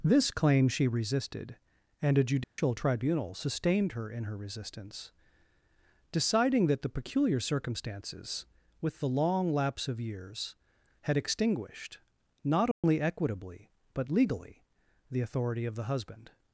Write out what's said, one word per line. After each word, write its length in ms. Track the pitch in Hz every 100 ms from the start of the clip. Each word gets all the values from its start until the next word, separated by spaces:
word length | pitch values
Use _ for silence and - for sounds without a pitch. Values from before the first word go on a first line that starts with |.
This 280 | 156 277 -
claim 360 | - 151 139 131
she 200 | - 131
resisted, 680 | 117 104 135 - 107 98 - _ _ _ _
and 160 | 147 139
a 60 |
judicial 500 | 127 135 127 - 143
tribunal 640 | 117 143 120 131 165 92
sustained 560 | 95 143 - 175 196 196
her 180 | 117 107
in 140 | 117
her 120 | 107
resistance, 760 | 104 101 107 101 - 98 - - _ _ _ _ _ _ _ _ _ _
deciding 540 | 165 - 220 254 254 165
that 140 | 143
the 80 | 135
peculiar 500 | - - 269 285 131
circumstances, 1080 | - 143 - 113 - 98 - 92 - - - _ _ _
with 180 | 160 -
the 100 | 139
long 440 | 131 165 185 180
lapse 340 | 147 139 - -
of 140 | 117
years, 540 | 113 101 92 110 - - _ _ _ _
had 160 | - 147
extinguished, 840 | - - 226 165 95 - - - _ _ _ _
not 240 | 135 160 240
only 320 | - 165 156
equitably, 680 | 151 - 147 101 92 87 - _ _
but 180 | - 123
legally, 540 | 180 240 101 87 - _ _ _ _ _
the 100 | 127
authority 460 | 120 131 120 117 117
of 80 |
the 100 | 110
husband. 460 | 110 135 107 110 117 _ _